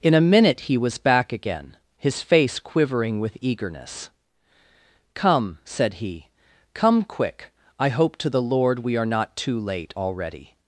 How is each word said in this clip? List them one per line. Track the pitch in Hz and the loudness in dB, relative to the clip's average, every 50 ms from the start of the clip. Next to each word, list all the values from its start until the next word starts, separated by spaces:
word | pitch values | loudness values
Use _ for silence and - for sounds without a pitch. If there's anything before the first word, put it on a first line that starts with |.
In | - 165 156 | 4 4 4
a | 160 | 6
minute | 165 175 196 220 226 202 - - | 6 6 6 6 6 4 4 0
he | - - 135 120 | -2 -2 0 0
was | 120 120 - | 0 -2 -4
back | - _ 135 123 123 117 - | 0 _ 2 2 2 2 -2
again, | 123 107 - 107 87 76 71 67 - _ _ _ _ | -8 -8 -6 -8 -8 -8 -10 -18 -20 _ _ _ _
his | _ - 143 - - - | _ -4 -4 -4 -4 0
face | _ 175 160 143 120 - | _ 4 4 4 2 -2
quivering | - _ - - 165 151 135 131 120 113 113 110 104 | -8 _ -4 0 0 0 2 0 -2 -2 -2 -2 -4
with | 110 107 _ - | -4 -6 _ -6
eagerness. | 123 127 120 - 107 92 82 69 62 - - - - - _ _ _ _ _ _ _ _ _ _ _ _ _ _ _ _ _ _ _ _ _ | -4 -4 -4 -4 -6 -8 -8 -12 -16 -16 -16 -16 -16 -18 _ _ _ _ _ _ _ _ _ _ _ _ _ _ _ _ _ _ _ _ _
"Come!" | - - 190 170 135 110 95 82 _ _ | 0 2 2 4 4 0 -2 -8 _ _
said | - - - 127 110 92 | -14 -2 -2 -2 -2 -2
he. | - 113 98 87 80 - _ _ _ _ _ _ _ _ _ _ | -6 -10 -10 -10 -12 -16 _ _ _ _ _ _ _ _ _ _
"Come | - - 226 233 226 208 | 0 2 2 2 2 0
quick! | - - - 123 - _ - - _ _ _ _ _ _ | -4 -4 -4 -4 -4 _ -12 -20 _ _ _ _ _ _
I | - 131 139 | -2 -2 -2
hope | 113 131 165 160 - | 2 2 0 0 0
to | _ - 151 | _ -6 -2
the | 127 127 | -2 0
Lord | 123 120 131 131 127 127 127 123 | 0 0 0 2 2 0 0 -2
we | 117 123 117 | -2 -2 -2
are | 117 113 | -2 0
not | 113 113 110 107 _ _ | 0 0 -2 -2 _ _
too | - - 139 123 113 | -8 -6 -4 -4 -4
late | 104 98 95 90 80 _ - | -4 -6 -6 -6 -8 _ -8
already!" | 98 95 95 92 90 87 80 76 71 69 _ _ _ _ | -6 -6 -6 -4 -6 -8 -8 -10 -14 -20 _ _ _ _